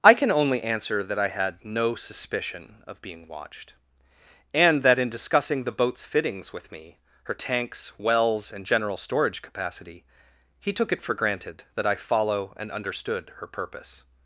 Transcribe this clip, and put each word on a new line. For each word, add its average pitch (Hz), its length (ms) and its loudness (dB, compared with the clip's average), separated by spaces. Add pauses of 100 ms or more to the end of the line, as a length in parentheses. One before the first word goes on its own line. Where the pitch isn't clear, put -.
I 226 120 12
can 247 160 2
only 147 320 4
answer 110 400 0
that 98 160 -2
I 101 80 2
had 95 360 -2
no 113 320 0
suspicion - 920 -8
of - 140 -14
being 82 260 -14
watched, - 480 -14 (800)
and 160 280 6
that 127 160 8
in 127 120 0
discussing 139 540 0
the 120 80 -2
boat's 123 320 0
fittings 131 480 -2
with - 200 -12
me 82 260 -16 (280)
her 107 100 -4
tanks, - 640 -6
wells, 113 520 2
and 101 140 -10
general 107 320 2
storage 127 460 -2
capacity 87 600 -8 (560)
he 202 140 -2
took 226 180 0
it 175 100 0
for - 140 -2
granted 98 480 -4 (120)
that 104 120 0
I 101 80 4
follow 104 600 0
and 107 160 -8
understood 98 640 -6
her 101 100 -10
purpose. - 560 -10 (220)